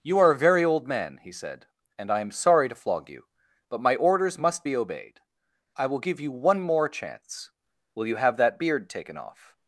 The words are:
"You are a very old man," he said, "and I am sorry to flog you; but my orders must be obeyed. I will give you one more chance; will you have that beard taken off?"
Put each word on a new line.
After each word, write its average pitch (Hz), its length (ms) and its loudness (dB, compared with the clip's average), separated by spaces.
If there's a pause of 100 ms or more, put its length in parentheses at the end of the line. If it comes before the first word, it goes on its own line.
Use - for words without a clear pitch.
"You 175 140 0
are 180 140 8
a 143 60 2
very 170 280 4
old 160 220 0
man," 87 320 -4
he 90 120 -16
said, 71 360 -12 (280)
"and 101 140 -10
I 107 120 2
am 104 100 -6
sorry 160 360 2
to 117 140 -12
flog 85 260 -4
you; 67 200 -20 (420)
but 117 140 -8
my 131 120 4
orders 180 440 0
must 165 260 -2
be 135 140 -2
obeyed. 85 420 -6 (560)
I 135 120 -4
will 135 120 -2
give 151 220 -4
you 147 100 -6
one 165 300 2
more 160 280 0
chance; - 640 -14 (460)
will 110 100 -4
you 113 80 -2
have 120 220 2
that 123 240 2
beard 151 280 -2
taken 80 280 -12
off?" - 400 -18 (100)